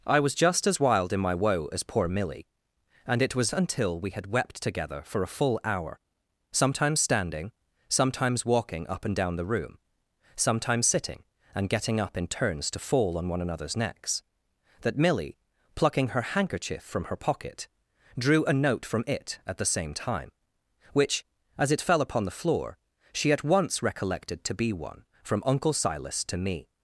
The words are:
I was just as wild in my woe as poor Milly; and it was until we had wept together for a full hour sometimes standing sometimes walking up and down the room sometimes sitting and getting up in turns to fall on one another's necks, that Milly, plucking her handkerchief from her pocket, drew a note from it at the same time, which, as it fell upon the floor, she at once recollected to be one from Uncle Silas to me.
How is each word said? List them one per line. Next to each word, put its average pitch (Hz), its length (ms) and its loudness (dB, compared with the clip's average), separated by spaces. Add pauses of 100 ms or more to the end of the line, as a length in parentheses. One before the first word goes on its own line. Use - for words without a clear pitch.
I 143 140 6
was 143 140 2
just 175 320 4
as 190 140 2
wild 104 340 4
in 98 60 2
my 92 160 4
woe 90 360 2
as 90 120 -4
poor 95 240 0
Milly; 87 400 -2 (580)
and 120 160 2
it 131 140 2
was 123 160 2
until 107 480 0
we 95 120 -4
had 98 200 -8
wept - 320 -2
together 76 420 -4
for - 180 -2
a - 100 -4
full 135 320 0
hour 92 340 -4 (520)
sometimes 147 500 2
standing 87 500 -2 (380)
sometimes 127 560 0
walking 117 420 0
up - 180 -6
and 104 100 0
down 90 200 0
the 85 100 -4
room 101 340 -4 (580)
sometimes 117 500 0
sitting - 360 -2 (300)
and 98 160 -2
getting 110 300 0
up 98 180 -2
in 87 100 -2
turns 82 440 -2
to - 80 -8
fall 101 380 0
on 87 120 -2
one 87 120 -2
another's 82 360 -4
necks, - 460 -4 (580)
that 113 160 -2
Milly, 139 400 0 (400)
plucking 143 320 2
her 120 240 -2
handkerchief - 500 -2
from 90 220 -4
her 92 100 -4
pocket, - 540 -6 (500)
drew 147 240 4
a 165 100 2
note 139 320 2
from 113 220 -2
it - 400 -6
at 95 100 -6
the 101 80 -2
same 78 280 -2
time, 92 380 -6 (600)
which, - 320 2 (340)
as 143 140 0
it 147 100 2
fell 170 200 2
upon 120 240 -2
the 92 60 -4
floor, 95 460 -2 (360)
she 151 180 2
at 143 140 2
once 170 380 2
recollected 92 600 -4
to 113 120 -6
be 113 180 0
one 69 320 -10 (180)
from 104 220 -2
Uncle 139 280 2
Silas 71 520 -4
to - 120 -6
me. 90 300 -4 (160)